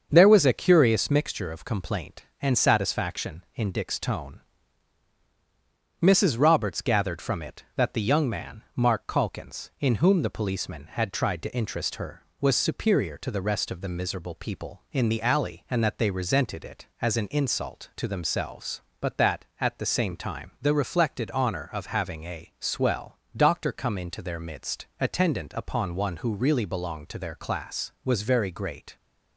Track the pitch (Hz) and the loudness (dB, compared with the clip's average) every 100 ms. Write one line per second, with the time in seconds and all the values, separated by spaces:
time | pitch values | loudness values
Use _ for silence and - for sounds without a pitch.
0 | _ 160 202 214 139 - - 175 123 110 | _ 8 10 8 6 2 6 8 8 4
1 | - 147 - - 87 82 - 104 - 98 | 2 2 0 -6 -6 -6 -4 -4 0 -4
2 | 78 - _ _ 139 123 143 110 98 - | -4 -16 _ _ 0 2 4 4 2 -2
3 | 98 - 98 82 _ - 104 101 90 - | -4 -4 -8 -10 _ -4 -2 -2 -4 -4
4 | - 95 69 - _ _ _ _ _ _ | -2 -4 -6 -14 _ _ _ _ _ _
5 | _ _ _ _ _ _ _ _ _ _ | _ _ _ _ _ _ _ _ _ _
6 | 175 196 180 117 151 156 104 - - 107 | 4 6 4 4 4 4 2 -2 2 2
7 | 92 85 - 95 78 - _ - 123 120 | 2 -4 -4 -4 -6 -12 _ -2 0 0
8 | 101 151 139 90 69 110 _ - 123 110 | 2 2 2 -2 -8 -14 _ 0 2 2
9 | - 147 107 - - - - _ 139 113 | 0 0 0 -4 -12 -14 -14 _ 0 4
10 | 170 196 113 - 104 95 - 78 73 - | 4 4 0 -2 -2 -2 -6 -10 -8 -4
11 | 107 - 113 90 - 120 107 - - - | -4 0 -2 -2 -4 -4 -4 -4 -6 -6
12 | 85 - _ _ 139 131 - - 220 175 | -8 -10 _ _ 0 2 0 0 2 2
13 | 87 76 - 101 95 104 - 90 92 87 | 0 -4 -4 -2 0 -2 -4 -6 -4 -4
14 | 90 92 85 82 - 95 76 - _ 139 | -4 -6 -8 -8 -6 -6 -8 -10 _ 0
15 | 117 113 113 147 104 85 _ 120 113 - | 0 2 0 0 -2 -8 _ 0 0 0
16 | 107 92 90 139 131 - - - - _ | -2 0 0 0 0 -4 -10 -14 -20 _
17 | 120 110 104 147 135 - 67 - - - | 0 0 0 0 0 -2 -6 -10 -16 -6
18 | 110 95 85 - 73 62 - - _ _ | -4 -2 -2 -2 -4 -8 -10 -12 _ _
19 | 139 - 110 87 - _ 123 - 107 - | -6 2 2 2 -10 _ -4 -2 -4 0
20 | 107 110 - 71 - _ 143 147 131 175 | -2 -4 -6 -8 -12 _ 0 0 0 2
21 | 156 - 110 131 127 82 - 107 - 113 | 0 0 -4 0 0 -2 -6 -8 -4 -2
22 | 92 80 85 85 - _ - - 127 73 | -2 -6 -8 -10 -14 _ -8 0 0 0
23 | - _ _ 110 147 170 147 - 123 101 | -6 _ _ 2 2 4 -4 -2 -4 -2
24 | 87 - 90 85 82 73 - - - _ | -4 -6 -6 -6 -6 -8 -8 -8 -12 _
25 | 135 - 180 107 76 - - 123 95 87 | -4 2 2 0 -4 -8 -4 -2 -2 -2
26 | 98 85 120 101 131 139 98 92 87 78 | -2 -2 -4 0 0 0 -2 -4 -4 -6
27 | 78 98 87 80 - 85 - - - _ | -8 -8 -8 -8 -6 -6 -6 -10 -10 _
28 | 127 113 107 127 98 87 92 71 - - | -2 -2 2 0 0 -4 -6 -6 -16 -20
29 | _ _ _ | _ _ _